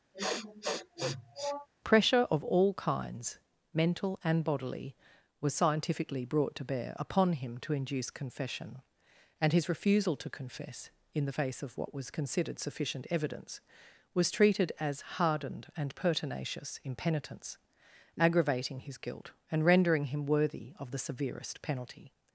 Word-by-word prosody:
Pressure 245 +3 +7
of 150 -3 +2
all 190 +2 +5
kinds, - - -3 0.3
mental 175 +4 +1
and 160 0 +3
bodily, 135 -2 -3 0.5
was 145 -2 +1
scientifically 155 -3 +1
brought 145 +3 +1
to 140 - -6
bear 125 -2 -4
upon 180 +4 +3
him 125 -5 -6
to 150 +4 -3
induce 135 -3 -2
confession, 130 -2 -7 0.6
and 155 -1 +5
his 170 -1 +4
refusal 200 0 +3
to - - -8
confess, 130 -3 -10 0.2
in 150 -2 0
the 140 - -3
face 135 -1 -2
of 135 - -8
what - - -5
was 135 -2 -6
considered 155 +3 -2
sufficient 140 -3 -4
evidence, 155 -3 -3 0.5
was 175 -1 +4
treated 205 -4 +5
as 145 -2 -2
hardened 155 -5 -1
and 145 -4 -4
pertinacious 155 - -2
impenitence, 145 +4 -4 0.6
aggravating 145 -6 +3
his 135 -3 -11
guilt - - -9 0.2
and 155 0 +2
rendering 175 -4 +7
him 145 +1 -3
worthy 150 -4 +1
of 140 -3 -9
the 135 - -4
severest 135 -1 -5
penalty. 130 -5 -6
150 Hz, 130 wpm, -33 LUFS, 135-165 Hz, 0.6 s, Pressure